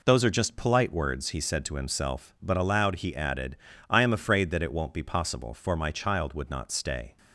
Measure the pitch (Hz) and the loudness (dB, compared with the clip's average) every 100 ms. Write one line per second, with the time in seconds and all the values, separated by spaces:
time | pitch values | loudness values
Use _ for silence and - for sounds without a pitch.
0 | - 127 117 107 110 - 120 123 120 85 | 6 6 6 2 -2 -2 2 4 2 0
1 | 71 65 - 80 - 80 67 73 67 - | -2 -2 -4 -6 -2 -4 -4 -6 -4 -2
2 | 67 65 - _ 90 92 92 104 101 95 | -2 -4 -10 _ -2 0 2 2 2 0
3 | 92 71 73 65 65 71 - - - 110 | -6 -4 -4 -4 -6 -10 -20 -20 2 4
4 | 123 107 - 98 92 82 80 80 78 82 | 4 2 4 4 4 0 0 -2 -4 -6
5 | - 90 80 65 60 - - 85 78 - | -4 -2 -2 -6 -10 -8 -2 0 -2 -4
6 | 104 95 76 76 67 69 55 - - 64 | -2 -2 -2 -6 -6 -6 -6 -6 -4 -6
7 | 58 _ _ | -8 _ _